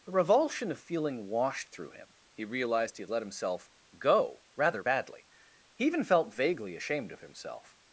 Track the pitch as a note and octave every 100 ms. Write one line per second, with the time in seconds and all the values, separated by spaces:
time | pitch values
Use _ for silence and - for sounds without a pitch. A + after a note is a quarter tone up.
0 | - F#3 F3 A#3 D#4 - A3 C#3 - E3+
1 | D3+ B2 G2 A2+ C3 - - - D#2 -
2 | - _ _ - G#2+ B2+ B2 A2+ A2+ -
3 | F#2 A2+ G#2 - G2 F2+ - _ _ -
4 | C3+ G#3 - - _ - D#3 A2 A#2+ C3
5 | - - _ _ - _ _ - C#4 E4+
6 | - F3 D3+ - C#3+ D#3+ G2+ E2 - D3
7 | G2+ D#2+ D2+ - - A1+ - _ _